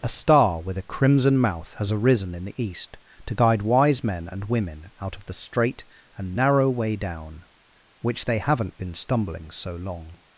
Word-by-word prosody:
A 120 - -2
star 125 - +5
with 95 +2 -8
a - - -7
crimson 135 +6 +2
mouth 100 -11 -2
has 105 -1 0
arisen 110 -4 +2
in 85 +1 -10
the 100 - -13
East 100 -7 -5 0.3
to - - -7
guide 115 -3 +2
wise 130 +5 +3
men 90 -7 -5
and 95 +3 -10
women 100 -7 -5
out 95 -1 -9
of 100 +1 -23
the 95 - -10
straight 120 +5 +2 0.3
and 95 +1 -8
narrow 135 +1 +3
way 110 -3 -3
down 85 -4 -10 0.6
which 120 0 +1
they 115 -3 -1
haven't 140 -8 -2
been 90 -2 -10
stumbling 85 -7 -1
so 90 +1 +2
long. 85 -1 -12
100 Hz, 185 wpm, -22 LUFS, 90-120 Hz, 0.6 s, star